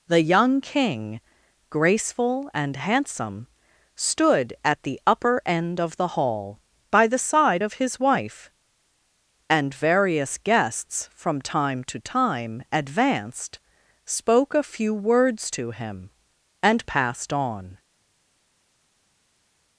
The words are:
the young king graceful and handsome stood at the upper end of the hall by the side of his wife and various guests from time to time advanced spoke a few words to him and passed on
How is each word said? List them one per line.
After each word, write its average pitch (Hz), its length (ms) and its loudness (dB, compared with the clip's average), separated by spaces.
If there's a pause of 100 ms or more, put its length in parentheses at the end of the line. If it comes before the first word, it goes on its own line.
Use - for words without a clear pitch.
the 170 140 6
young 226 400 4
king 117 600 -4 (480)
graceful 240 840 0
and 143 220 -4
handsome 131 720 -4 (480)
stood 196 580 2 (100)
at 147 200 0
the 131 220 -6
upper 240 400 2
end 170 340 -2
of 170 180 -4
the 180 180 -2
hall 107 440 -4 (300)
by 220 160 6
the 240 120 0
side 247 460 2
of 208 140 -4
his 254 240 -4
wife 233 520 -2 (1000)
and 143 240 2
various 165 640 0
guests - 760 -2
from 147 300 -4
time 139 440 -2
to - 140 -12
time 123 720 -4
advanced 147 880 -2 (460)
spoke - 480 2
a 302 80 4
few 214 320 -4
words 226 580 0
to 120 180 -6
him 104 400 -10 (520)
and 220 240 2
passed 127 460 -2
on 107 460 -4 (2000)